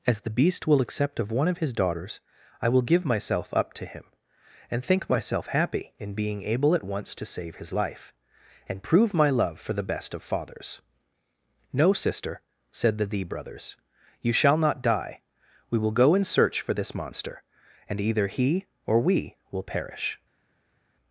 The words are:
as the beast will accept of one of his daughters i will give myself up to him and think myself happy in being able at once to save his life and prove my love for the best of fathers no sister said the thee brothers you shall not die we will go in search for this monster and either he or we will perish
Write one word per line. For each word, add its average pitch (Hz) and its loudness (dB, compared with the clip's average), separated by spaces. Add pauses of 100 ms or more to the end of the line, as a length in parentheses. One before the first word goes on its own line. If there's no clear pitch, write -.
as 110 2
the 107 -4
beast 135 2
will 147 4
accept - -2
of 107 -2
one 135 0
of 180 -2
his 139 -2
daughters 90 -2 (400)
i 117 0
will 127 6
give 170 2
myself 104 -2
up - 2
to - -10
him - -14 (680)
and 120 -2
think 185 0
myself 107 0
happy - -2
in 101 -6
being 104 -2
able 123 2
at - 0
once 101 -6
to - -8
save 85 -8
his 87 -10
life - -4 (560)
and 95 -4
prove 208 4
my 151 4
love 120 2
for - -6
the 98 -2
best - -6
of 82 -10
fathers - -8 (920)
no 156 4
sister 85 -4 (300)
said 110 2
the 107 0
thee 101 -4
brothers 73 -8 (460)
you 117 0
shall 147 4
not 151 0
die 92 -2 (480)
we 117 0
will 107 2
go 127 6
in 202 2
search - 2
for - -4
this 98 -4
monster 78 -8 (440)
and 101 -4
either 107 2
he 135 0 (220)
or 110 4
we 135 0 (140)
will 95 -4
perish - -6 (920)